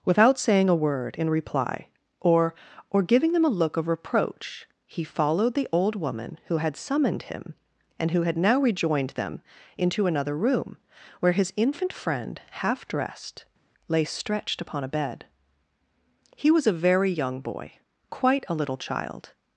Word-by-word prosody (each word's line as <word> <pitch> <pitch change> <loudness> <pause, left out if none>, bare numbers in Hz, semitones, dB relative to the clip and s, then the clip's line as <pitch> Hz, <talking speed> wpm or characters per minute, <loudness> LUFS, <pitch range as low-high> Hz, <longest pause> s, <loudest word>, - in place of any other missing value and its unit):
Without 220 +8 +6
saying 195 -5 +4
a 180 - +5
word 145 -6 -1
in 160 0 0
reply, 160 0 -2 0.3
or 165 -1 +4 0.3
or 200 0 +3
giving 255 - +4
them 335 -2 +4
a 290 -8 +2
look 165 -3 0
of 165 -1 -2
reproach, 165 0 -2 0.2
he 170 - -6
followed 165 +10 +1
the 275 -2 0
old 185 +6 +2
woman 140 - -6
who 165 - 0
had 155 -2 -2
summoned 290 +1 0
him - - -10 0.5
(and 165 0 0
who 175 0 +2
had 170 0 -1
now 220 +10 +4
rejoined 165 - +1
them) - - -6 0.4
into 180 +2 +1
another 145 -3 -1
room, 240 - 0 0.4
where 180 0 +4
his 190 -1 +1
infant 290 - 0
friend, - - -5
half - - -3
dressed, - - -6 0.4
lay 160 -1 +2
stretched 210 +7 -3
upon 150 -5 -6
a 130 - -5
bed. 150 -2 -4 1.1
He 305 - +2
was 320 -4 +5
a 215 - +5
very 180 +3 +3
young 130 -6 -3
boy; 135 - -9 0.4
quite 265 +1 +2
a 170 - -2
little 140 -4 -3
child. - - -7
175 Hz, 165 wpm, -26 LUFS, 155-215 Hz, 1.1 s, Without